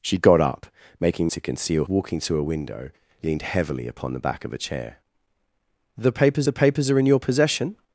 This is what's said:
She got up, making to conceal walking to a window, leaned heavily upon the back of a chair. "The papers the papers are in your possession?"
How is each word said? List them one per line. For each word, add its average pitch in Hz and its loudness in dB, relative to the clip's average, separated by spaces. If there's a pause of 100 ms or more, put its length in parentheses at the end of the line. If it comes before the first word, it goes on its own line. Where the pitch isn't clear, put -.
She - -2
got 87 8
up, 69 -2 (340)
making 85 0
to 85 -8
conceal 80 -2
walking 92 -2
to 80 -2
a 73 -2
window, 69 -8 (320)
leaned 80 -2
heavily 73 -4
upon 64 -8
the 64 -6
back - -6
of 55 -10
a 64 -10
chair. 60 -10 (1000)
"The 120 2
papers 143 2
the 139 0
papers 143 2
are 135 4
in 135 2
your 135 6
possession?" 147 0 (200)